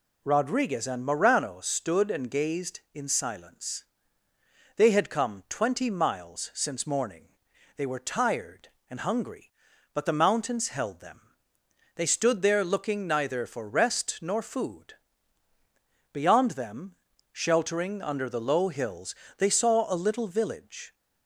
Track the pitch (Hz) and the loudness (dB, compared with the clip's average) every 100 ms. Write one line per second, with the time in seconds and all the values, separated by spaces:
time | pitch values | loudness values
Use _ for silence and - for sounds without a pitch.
0 | _ _ 139 143 135 233 262 123 123 123 | _ _ 2 2 4 0 0 -2 -4 -4
1 | 127 147 208 247 113 90 - - - 180 | -2 4 6 4 2 -8 -6 -4 0 2
2 | 208 165 123 139 156 165 175 - _ 147 | 2 -2 -2 -2 0 -2 -6 -12 _ -12
3 | 139 - 127 101 85 _ - - _ _ | -2 -2 -2 -6 -12 _ -10 -10 _ _
4 | _ _ _ _ _ _ _ - 226 202 | _ _ _ _ _ _ _ 4 6 6
5 | - 151 123 98 _ - 240 247 254 185 | 2 0 0 -2 _ -2 0 2 -2 2
6 | 151 95 87 - - - 151 135 - 143 | 0 0 -10 -12 -10 -6 -6 -4 -2 -2
7 | 120 87 _ _ _ _ _ - 139 127 | -2 -8 _ _ _ _ _ -6 -4 -4
8 | - 214 247 143 87 92 - _ _ 127 | -6 0 0 0 -6 -18 -20 _ _ -6
9 | 170 247 127 82 _ _ _ _ _ 147 | -2 -2 -4 -10 _ _ _ _ _ -4
10 | 156 151 170 226 214 240 - 139 110 85 | -2 4 4 4 -2 -4 -4 -4 -4 -6
11 | 82 - _ _ _ _ _ _ _ - | -18 -18 _ _ _ _ _ _ _ -4
12 | 170 - 233 214 202 208 180 196 220 208 | -2 4 2 4 4 4 2 0 -2 -4
13 | 185 151 139 127 113 123 107 131 233 - | 0 0 0 -2 -4 -8 -2 2 2 2
14 | - - 165 214 208 269 160 85 - - | -4 -8 -4 -4 -4 -6 -6 -8 -20 -20
15 | _ _ _ _ _ _ _ _ _ _ | _ _ _ _ _ _ _ _ _ _
16 | _ 147 156 226 254 131 110 110 185 _ | _ 0 4 6 4 -2 -8 -8 -14 _
17 | _ _ _ - - 165 160 165 185 208 | _ _ _ -6 2 4 2 -4 -4 -6
18 | 160 143 131 117 117 160 190 139 117 87 | -6 -4 -4 -4 2 2 2 -2 -4 -4
19 | 92 - - _ 196 - 233 226 208 175 | -12 -14 -20 _ 0 4 4 4 2 0
20 | 190 220 214 185 196 85 _ - - _ | 0 -2 -2 -2 -2 -4 _ -16 -16 _
21 | _ _ | _ _